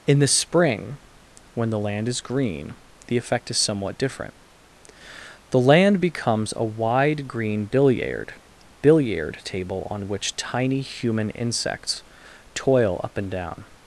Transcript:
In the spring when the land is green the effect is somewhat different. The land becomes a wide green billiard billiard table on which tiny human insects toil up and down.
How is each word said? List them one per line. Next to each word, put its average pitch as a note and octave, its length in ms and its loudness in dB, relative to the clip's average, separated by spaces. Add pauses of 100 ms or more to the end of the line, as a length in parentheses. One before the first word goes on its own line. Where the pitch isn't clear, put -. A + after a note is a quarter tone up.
In C#3+ 100 6
the C#3+ 100 6
spring C3 680 0 (560)
when A2+ 160 0
the A2 80 0
land G#2 320 -2
is B2 120 -4
green A#2 520 -4 (340)
the A#2+ 100 0
effect - 340 -2
is A#2 60 -2
somewhat G2 420 -2
different. - 360 -6 (1160)
The C3 80 4
land F3+ 400 6
becomes A2+ 560 -2
a A#2 100 -2
wide B2+ 640 0
green G#2+ 380 -4
billiard G2 680 2 (500)
billiard B2 640 2
table F#2 480 -6
on G2+ 160 -6
which G2 300 -6
tiny C3 440 -2
human A2 500 -2
insects - 720 -6 (520)
toil A#2+ 480 2
up - 140 -8
and G2 120 -6
down. F2+ 340 -8 (220)